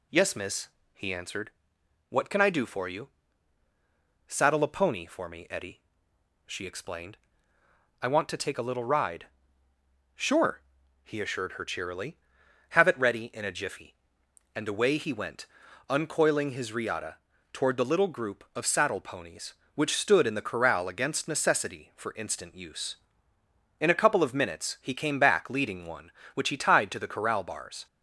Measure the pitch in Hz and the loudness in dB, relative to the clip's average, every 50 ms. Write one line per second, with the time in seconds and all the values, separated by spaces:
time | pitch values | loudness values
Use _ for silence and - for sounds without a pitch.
0 | _ _ - 160 196 - - 107 98 98 - - - _ _ _ _ _ _ - | _ _ 2 2 2 2 0 -4 -6 -6 -6 -8 -8 _ _ _ _ _ _ -10
1 | - 95 92 87 90 - - 101 107 - _ _ _ _ _ _ _ _ _ _ | -8 -6 -6 -6 -8 -8 -8 -10 -10 -10 _ _ _ _ _ _ _ _ _ _
2 | _ _ - 127 135 - - 202 202 202 175 151 117 - - 98 92 92 90 101 | _ _ -2 -2 -2 0 2 2 2 4 4 0 -2 -2 -4 -6 -6 -6 -6 -10
3 | 131 _ _ _ _ _ _ _ _ _ _ _ _ _ _ _ _ _ _ _ | -12 _ _ _ _ _ _ _ _ _ _ _ _ _ _ _ _ _ _ _
4 | _ _ _ _ _ _ - - 147 143 151 151 151 143 - - 196 170 - 90 | _ _ _ _ _ _ 0 4 4 4 4 4 0 0 2 0 0 0 0 -4
5 | 82 - - - 90 85 85 82 87 - - 85 - 90 - _ _ _ _ _ | -8 -12 -12 -12 -10 -10 -10 -14 -12 -8 -8 -8 -8 -10 -16 _ _ _ _ _
6 | _ _ _ _ _ _ _ _ _ - - - 98 92 - - - - 90 85 | _ _ _ _ _ _ _ _ _ -14 -10 -10 -10 -10 -10 -12 -10 -8 -10 -8
7 | 85 95 107 _ _ _ _ _ _ _ _ _ _ _ _ _ _ _ _ _ | -10 -14 -18 _ _ _ _ _ _ _ _ _ _ _ _ _ _ _ _ _
8 | - 123 139 156 165 - - 147 - 151 135 - 117 123 127 123 117 120 147 151 | -2 2 2 2 2 0 -6 -4 -4 -4 -4 -4 -4 -4 -4 -4 -2 0 0 0
9 | 123 90 85 82 - _ _ _ _ _ _ _ _ _ _ _ _ _ _ _ | 0 -2 -4 -10 -16 _ _ _ _ _ _ _ _ _ _ _ _ _ _ _
10 | _ _ _ - - - 269 320 311 - - - _ _ _ _ _ _ _ _ | _ _ _ -6 -2 2 4 4 4 2 0 -6 _ _ _ _ _ _ _ _
11 | _ - - 107 98 - - - 92 92 - - 90 - - - 90 87 90 90 | _ -10 -6 -6 -4 -4 -4 -4 -6 -6 -6 -10 -8 -8 -6 -6 -6 -6 -6 -6
12 | 107 151 - _ _ _ _ _ _ _ _ _ _ _ - 165 165 185 - 127 | -8 -8 -10 _ _ _ _ _ _ _ _ _ _ _ 6 6 6 6 6 4
13 | 127 120 117 113 113 117 - 110 104 101 92 95 101 95 - - 82 - _ _ | 4 4 4 2 -6 -10 -10 -6 -6 -6 -4 -4 -6 -6 -6 -10 -18 -20 _ _
14 | _ _ _ _ _ _ _ _ _ _ _ 113 107 107 101 101 117 131 147 156 | _ _ _ _ _ _ _ _ _ _ _ -6 -6 -4 0 2 4 4 4 0
15 | - 170 127 107 95 82 71 - - _ _ - - - - - _ - 131 143 | -2 -4 -4 -4 -6 -8 -8 -14 -20 _ _ -20 -20 -20 -20 -20 _ -2 0 0
16 | 160 156 - - 156 156 147 147 143 143 131 139 123 110 107 120 113 101 85 80 | 0 -2 2 4 4 6 6 2 0 -2 -4 -6 -8 -6 -4 -4 -2 -2 -4 -4
17 | 78 78 - _ _ _ _ _ _ _ - - 135 131 127 127 127 123 160 175 | -6 -10 -14 _ _ _ _ _ _ _ -4 0 0 0 2 2 2 2 4 2
18 | 196 185 139 120 117 101 98 _ - _ _ - - - - - 147 139 110 95 | 2 0 0 -4 -6 -6 -6 _ -16 _ _ -6 -2 0 2 2 2 2 0 -4
19 | - - - 90 85 85 85 - - - - _ _ _ _ 139 151 156 - - | -6 -10 -14 -12 -14 -16 -16 -14 -16 -16 -16 _ _ _ _ -2 0 0 0 -2
20 | - - 208 180 135 113 107 104 - - - 117 123 127 110 90 90 92 92 98 | 4 6 8 8 8 4 0 -2 -4 -4 0 4 4 4 4 4 0 -4 -2 -2
21 | 127 147 156 - - - 151 - - 180 151 - - 95 87 78 76 _ _ - | -2 -2 -2 -4 -4 -4 -4 0 2 2 2 2 -2 -6 -8 -12 -18 _ _ -10
22 | - 107 - - 110 101 - - - 87 - 92 90 78 - - - - - _ | -10 -10 -8 -8 -6 -6 -6 -6 -6 -14 -12 -12 -14 -12 -8 -8 -8 -8 -8 _
23 | _ _ _ _ _ _ _ _ _ _ _ _ _ _ _ _ 147 160 170 - | _ _ _ _ _ _ _ _ _ _ _ _ _ _ _ _ 2 2 2 6
24 | - 214 214 185 160 123 117 143 131 98 78 - - - - - _ - 127 - | 4 6 6 6 2 2 2 0 0 0 -2 -6 -8 -8 -8 -8 _ -8 -6 -4
25 | - 151 143 135 139 135 92 - - - 117 139 139 110 95 90 87 82 80 76 | -4 -4 2 4 6 6 6 4 -2 -4 -2 -2 -2 -2 -4 -8 -10 -12 -12 -14
26 | 80 82 _ - - - _ - - - 143 131 - 196 180 143 107 92 - 110 | -16 -20 _ -20 -20 -8 _ -4 -2 -2 -4 0 4 6 6 6 6 2 -4 -8
27 | 113 - - 113 104 113 113 101 90 87 78 73 62 - - - - _ _ _ | -8 -6 -4 -2 0 0 0 0 -2 -6 -12 -12 -12 -14 -14 -16 -16 _ _ _